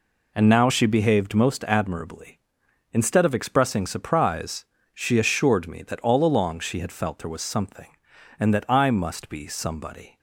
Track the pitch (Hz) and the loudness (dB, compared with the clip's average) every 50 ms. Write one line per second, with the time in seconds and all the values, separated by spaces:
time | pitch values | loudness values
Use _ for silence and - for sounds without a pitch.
0 | _ _ _ _ _ _ _ 110 107 107 110 117 120 131 - - 123 110 113 110 | _ _ _ _ _ _ _ 4 6 6 8 6 6 2 4 2 2 2 2 2
1 | 101 117 107 104 95 98 - 107 117 135 - - - - 107 107 104 92 87 82 | 4 4 2 2 2 0 2 2 2 2 0 -2 -2 0 0 0 0 -2 -6 -8
2 | 80 - - - - - - _ _ _ _ _ _ _ _ _ _ _ - 117 | -8 -12 -14 -18 -20 -20 -20 _ _ _ _ _ _ _ _ _ _ _ -2 -2
3 | 110 - - 185 175 160 127 110 - - _ 135 127 - - 110 92 - - - | -2 4 4 4 4 4 0 -2 -6 0 _ 2 2 2 0 -4 -4 -4 -8 -10
4 | - - 160 165 143 95 82 80 80 - - - _ _ _ _ _ _ _ - | -4 -2 0 2 2 0 -2 -4 -8 -10 -12 -14 _ _ _ _ _ _ _ -10
5 | - - 123 113 104 - - - 156 139 113 95 82 85 80 82 82 - - - | -4 0 0 2 2 2 0 2 2 2 2 2 0 -6 -14 -14 -10 -10 -10 -4
6 | - 117 120 135 160 165 143 110 92 85 80 85 - - - 90 87 87 - - | 0 0 2 2 2 2 2 2 0 -2 -4 -8 -10 -8 -6 -6 -8 -8 -6 -6
7 | 95 82 76 - - 85 80 - - - - 104 98 - _ - - - _ _ | -6 -6 -6 -8 -10 -10 -10 -8 -10 -4 -4 -4 -4 -4 _ -20 -20 -20 _ _
8 | _ _ _ - - - - _ 104 107 104 104 - - 123 135 139 135 120 98 | _ _ _ -20 -20 -20 -6 _ 0 0 0 0 0 0 2 2 2 2 0 0
9 | 87 82 - - - _ 82 76 73 87 - - - 80 80 78 - 71 64 62 | -2 -4 -8 -12 -14 _ -14 -14 -12 -12 -12 -8 -6 -6 -8 -8 -12 -14 -14 -16
10 | 62 - _ _ | -20 -20 _ _